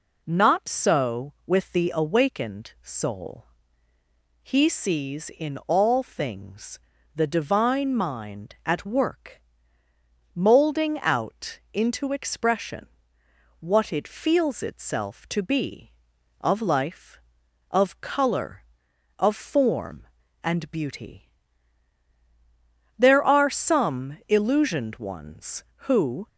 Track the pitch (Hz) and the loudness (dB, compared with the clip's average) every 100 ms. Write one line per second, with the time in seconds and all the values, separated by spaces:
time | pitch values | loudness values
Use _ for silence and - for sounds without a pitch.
0 | _ _ - 170 220 349 - - 208 151 | _ _ -4 2 4 4 -2 0 2 4
1 | 127 117 139 _ - 185 - 180 170 160 | 2 -4 -8 _ 0 0 2 0 0 0
2 | 156 220 269 - 113 98 - _ - - | 0 2 0 -2 -8 -8 -14 _ -12 -4
3 | 135 95 85 - _ _ _ _ _ _ | -4 -4 -12 -14 _ _ _ _ _ _
4 | _ _ _ _ - 269 311 - - 156 | _ _ _ _ -2 2 2 2 -2 -2
5 | 135 143 - - 156 139 - 175 214 254 | -4 -8 -10 -8 -8 -8 0 2 4 2
6 | 247 - 139 98 95 98 - - _ _ | -2 -6 -6 -6 -14 -16 -18 -18 _ _
7 | _ 156 156 170 143 202 233 269 277 247 | _ -2 0 0 0 2 2 0 -2 -2
8 | 170 120 107 101 104 - - 170 202 247 | -2 -4 -10 -12 -16 -8 -2 -2 0 -2
9 | 214 - - - _ _ _ _ _ _ | -2 -4 -20 -20 _ _ _ _ _ _
10 | _ _ _ 175 196 247 302 302 311 302 | _ _ _ 0 6 6 6 2 -2 -2
11 | - 131 113 _ - - _ - 233 - | 0 0 -2 _ -16 -16 _ -2 -2 -2
12 | 277 277 - - 233 226 - - - _ | -6 -6 -6 -2 -2 -2 -6 -12 -14 _
13 | _ _ _ _ _ _ 165 208 208 151 | _ _ _ _ _ _ 0 2 2 -6
14 | - - 320 339 311 - 104 - - 123 | -6 -6 0 2 0 -4 -8 -8 -6 -4
15 | 101 - - 208 180 277 190 - - _ | -6 -10 -8 -6 -2 -2 -2 -10 -20 _
16 | _ _ _ _ 151 202 214 139 143 - | _ _ _ _ -2 -2 0 0 -2 -8
17 | - - _ _ _ _ _ 185 190 - | -20 -20 _ _ _ _ _ 0 0 -2
18 | - - 262 156 92 - _ _ _ _ | -8 -2 0 0 -6 -12 _ _ _ _
19 | _ - 196 208 - 285 254 135 85 - | _ 0 0 0 0 2 2 0 -6 -14
20 | - _ _ _ - 170 156 160 147 - | -18 _ _ _ -2 -2 -4 -6 -6 -8
21 | 113 98 _ _ _ _ _ _ _ _ | -14 -16 _ _ _ _ _ _ _ _
22 | _ _ _ _ _ _ _ _ _ - | _ _ _ _ _ _ _ _ _ 4
23 | 254 269 - 285 285 - - 311 190 127 | 6 6 6 4 4 0 2 2 2 -2
24 | 131 147 - 214 208 285 294 160 113 - | -6 -12 0 2 4 2 2 0 -4 -6
25 | 101 87 76 78 - - _ _ - 247 | -8 -8 -12 -14 -12 -12 _ _ 0 2
26 | 139 131 214 | 2 -4 -10